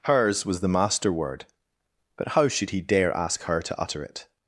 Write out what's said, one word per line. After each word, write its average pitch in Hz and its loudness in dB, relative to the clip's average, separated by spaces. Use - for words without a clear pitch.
Hers 117 2
was 90 -2
the 98 0
master 92 2
word, 71 -6
but - -6
how 151 4
should - -2
he 95 -4
dare 92 2
ask - -4
her 82 0
to - -8
utter 80 -6
it? - -14